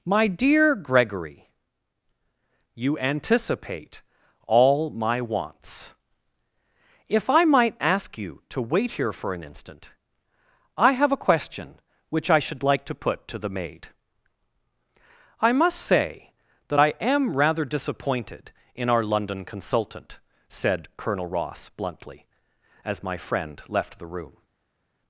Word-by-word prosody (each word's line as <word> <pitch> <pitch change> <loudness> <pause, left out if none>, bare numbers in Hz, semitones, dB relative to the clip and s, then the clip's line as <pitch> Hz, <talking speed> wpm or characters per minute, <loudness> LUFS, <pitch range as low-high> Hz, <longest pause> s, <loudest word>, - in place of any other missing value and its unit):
"My 210 +5 +4
dear 290 - +5
Gregory, 105 - 0 1.2
you 135 +6 -2
anticipate 150 - -2 0.5
all 135 +7 +5
my 115 0 -2
wants. 115 -3 -7 1.1
If 220 +4 0
I 320 +5 +7
might 250 -8 +5
ask 190 -6 0
you 90 -9 -10
to 130 - -4
wait 190 - 0
here 115 - -2
for 95 - -5
an 85 - -11
instant, 75 -1 -16 0.8
I 250 +6 +6
have 280 +2 +3
a 275 - -1
question - - 0 0.3
which 160 +1 -1
I 155 - +7
should 145 -2 -6
like 140 0 +3
to - - -7
put - - -4
to - - -7
the 105 - -6
maid." 90 -5 -9 1.5
"I 230 +1 +5
must 340 +7 +3
say - - 0 0.4
that 145 0 +4
I 150 +1 +6
am 270 - +1
rather 155 +3 +2
disappointed 135 -5 -5 0.2
in 120 0 -3
our 120 -1 +4
London 105 -3 -3
consultant," - - -5 0.3
said - - -3
Colonel 95 -4 -4
Ross, 85 -1 -5
bluntly, - - -10 0.6
as - - -5
my - - -5
friend 75 -2 -5
left - - -4
the 85 - -13
room. 85 -3 -11
140 Hz, 130 wpm, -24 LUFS, -, 1.5 s, I